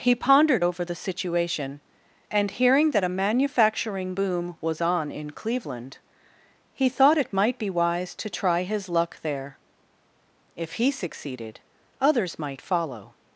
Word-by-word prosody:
He 245 Hz, 0 st, +4 dB
pondered 275 Hz, -, +5 dB
over 175 Hz, 0 st, 0 dB
the 175 Hz, 0 st, -5 dB
situation, 170 Hz, -6 st, -3 dB, 0.5 s
and 205 Hz, -1 st, +1 dB
hearing 270 Hz, +6 st, +4 dB
that 205 Hz, -, +3 dB
a 180 Hz, -, +1 dB
manufacturing 215 Hz, -2 st, +1 dB
boom 175 Hz, -3 st, -2 dB
was 160 Hz, -1 st, -2 dB
on 170 Hz, -3 st, 0 dB
in 150 Hz, 0 st, -8 dB
Cleveland, 145 Hz, -, -5 dB, 0.8 s
he 260 Hz, -2 st, +2 dB
thought 275 Hz, +5 st, +6 dB
it 275 Hz, -8 st, 0 dB
might 210 Hz, +6 st, +2 dB
be 210 Hz, -5 st, -3 dB
wise 175 Hz, +1 st, 0 dB
to 215 Hz, -, -5 dB
try 180 Hz, -2 st, 0 dB
his 195 Hz, -1 st, -4 dB
luck 170 Hz, 0 st, 0 dB
there. 140 Hz, -3 st, -5 dB, 1.0 s
If 165 Hz, -1 st, -7 dB
he 245 Hz, +4 st, +3 dB
succeeded, 130 Hz, -, -8 dB, 0.4 s
others 245 Hz, -, +2 dB
might 140 Hz, -3 st, -6 dB
follow. 160 Hz, -, -3 dB
180 Hz, 145 wpm, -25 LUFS, 170-230 Hz, 1.0 s, thought